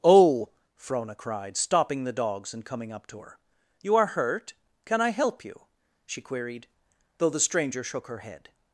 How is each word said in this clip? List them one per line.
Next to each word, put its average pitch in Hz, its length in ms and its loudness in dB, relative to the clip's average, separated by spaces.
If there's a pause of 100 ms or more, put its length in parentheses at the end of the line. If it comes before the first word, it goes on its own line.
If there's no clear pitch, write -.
"Oh!" 165 460 8 (260)
Frona 113 400 -8
cried, 101 440 -8
stopping 143 460 0
the 127 80 -4
dogs 107 420 -4
and 113 100 -12
coming 117 280 -10
up 104 160 -14
to 104 120 -16
her. - 180 -20 (440)
"You 202 140 2
are 220 100 4
hurt? 156 480 -4 (320)
Can 226 160 -2
I 233 80 0
help 240 340 -4
you?" - 220 -16 (400)
she - 160 -12
queried, 120 460 -8 (500)
though 165 120 2
the 156 100 -4
stranger 131 440 -2
shook - 240 -8
her 117 120 -10
head. 95 300 -18 (240)